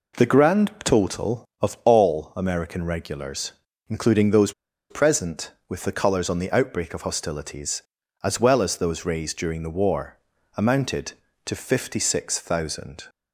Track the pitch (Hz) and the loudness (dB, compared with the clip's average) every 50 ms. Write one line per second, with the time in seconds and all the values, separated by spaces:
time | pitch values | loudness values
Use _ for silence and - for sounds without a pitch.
0 | _ _ _ - 120 117 - 135 147 160 190 214 208 208 - - - - 135 110 | _ _ _ 2 2 6 6 6 6 6 4 2 0 0 -2 -8 0 2 4 4
1 | 95 90 - - - 95 120 113 - _ _ _ - 104 - _ _ 120 117 110 | 4 2 -4 -6 -4 -4 -4 -6 -8 _ _ _ -4 -4 -4 _ _ 6 6 8
2 | 101 87 76 78 80 - _ - 92 92 90 85 82 - - 90 85 85 85 85 | 6 4 2 -2 -6 -8 _ -4 -2 -2 -2 -2 -4 -4 -6 -6 -4 -4 -4 -6
3 | - - 78 71 67 67 69 - - - _ _ _ _ _ _ _ _ 110 - | -6 -10 -10 -10 -8 -10 -8 -8 -10 -10 _ _ _ _ _ _ _ _ -8 0
4 | - 117 110 104 104 104 101 107 101 101 - _ _ _ _ _ _ _ - - | 2 4 6 6 4 6 6 6 4 4 0 _ _ _ _ _ _ _ -2 2
5 | 143 156 151 - - 85 78 - - - _ _ _ _ 98 - - 98 - - | 2 2 2 0 -4 -6 -8 -8 -12 -14 _ _ _ _ -12 -6 -6 -6 -4 0
6 | - 101 98 92 87 - 90 87 90 - - 117 131 131 - 87 85 - - 85 | 0 2 2 2 -2 -2 -2 -2 -2 0 2 0 0 0 -4 -8 -6 -6 -10 -8
7 | - 92 - - - 87 76 73 73 - - 73 73 - - - _ _ _ _ | -6 -6 -6 -6 -6 -6 -8 -8 -10 -12 -14 -10 -8 -8 -8 -8 _ _ _ _
8 | _ _ _ _ - - - - 110 123 135 123 98 87 - - 92 85 82 - | _ _ _ _ -4 -4 -2 2 4 4 4 4 2 -2 -2 -2 -2 -2 -2 -2
9 | - 87 82 80 80 78 - - 90 82 80 80 80 80 80 92 101 98 82 71 | -4 -4 -4 -4 -6 -8 -8 -6 -6 -4 -4 -6 -8 -8 -4 -2 0 0 0 -2
10 | 71 - _ _ _ _ _ _ _ _ _ - 104 117 131 139 131 - - 71 | -6 -10 _ _ _ _ _ _ _ _ _ -2 0 0 0 0 -2 -4 -6 -6
11 | 69 - - _ _ _ _ _ _ - 104 - - - 131 120 - - - 110 | -8 -10 -18 _ _ _ _ _ _ -10 -10 -10 -2 -2 -2 -2 -2 -6 -6 -4
12 | - - - 90 - - - - - - 85 85 80 76 - - - - - - | -2 -2 -2 -2 -4 -4 -8 -8 -4 -4 -2 -2 -2 -4 -8 -10 -12 -16 -18 -18
13 | - - _ _ _ _ | -20 -20 _ _ _ _